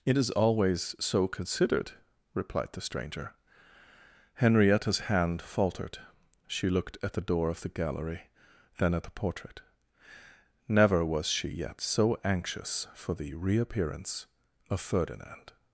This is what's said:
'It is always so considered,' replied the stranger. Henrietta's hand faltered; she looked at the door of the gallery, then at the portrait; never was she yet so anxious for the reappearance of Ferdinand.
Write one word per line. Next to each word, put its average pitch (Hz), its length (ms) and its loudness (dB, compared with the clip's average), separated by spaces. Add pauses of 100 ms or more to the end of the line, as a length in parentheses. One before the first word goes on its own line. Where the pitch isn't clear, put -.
'It 156 140 2
is 120 140 2
always 104 680 2
so 95 280 2
considered,' - 640 -2 (400)
replied - 400 -4
the 90 80 -10
stranger. - 520 -8 (1000)
Henrietta's 107 760 4
hand 85 320 2
faltered; - 560 -2 (480)
she - 220 -2
looked 90 340 -2
at 98 100 -6
the 95 140 -4
door 82 220 2
of 85 120 -6
the 87 80 -8
gallery, 80 600 -6 (500)
then 87 160 2
at 82 80 -2
the - 80 -14
portrait; - 500 -6 (1040)
never 104 380 6
was 80 220 -2
she - 220 -4
yet - 320 -8
so - 420 2
anxious - 720 -4
for - 200 -6
the 73 200 -8
reappearance 95 920 -2 (440)
of 98 100 -2
Ferdinand. - 720 -4 (220)